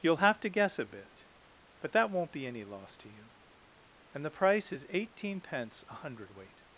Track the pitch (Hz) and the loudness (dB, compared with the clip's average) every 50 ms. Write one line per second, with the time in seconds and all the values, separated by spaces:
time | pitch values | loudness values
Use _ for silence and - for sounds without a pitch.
0 | - 165 165 147 190 202 214 - - 214 185 214 202 190 - - 117 101 - 98 | 6 4 4 6 6 6 6 4 -2 -2 2 2 2 2 2 -4 -6 -6 -8 -16
1 | 95 - - - - - - - - - - - - - - - - - - 220 | -16 -18 -20 -20 -20 -20 -20 -20 -20 -20 -20 -20 -20 -20 -16 -10 -8 2 2 2
2 | 226 214 190 180 170 160 - 151 135 127 120 113 104 101 101 98 95 - - - | 2 4 2 -2 -2 -2 -6 -8 -6 -6 -6 -8 -8 -10 -10 -12 -12 -14 -16 -16
3 | - 107 107 107 107 117 - - - - - - - - - - - - - - | -16 -20 -20 -20 -20 -20 -20 -20 -20 -20 -20 -20 -20 -20 -20 -20 -20 -20 -20 -20
4 | - - - 143 147 156 - - 196 190 202 214 202 - - 131 139 - - 180 | -20 -14 -12 -8 -8 -8 0 4 6 6 6 4 2 -4 -8 -8 -8 -2 -2 -2
5 | 226 226 - - - 202 196 190 - - 165 135 117 110 - - - - 113 - | -2 -2 -8 -8 -6 -6 -6 -6 -8 -6 -6 -6 -6 -6 -8 -12 -12 -12 -16 -12
6 | - 147 123 110 104 92 95 98 95 98 - - - - - | -10 -12 -10 -12 -14 -16 -16 -18 -18 -18 -20 -20 -20 -20 -20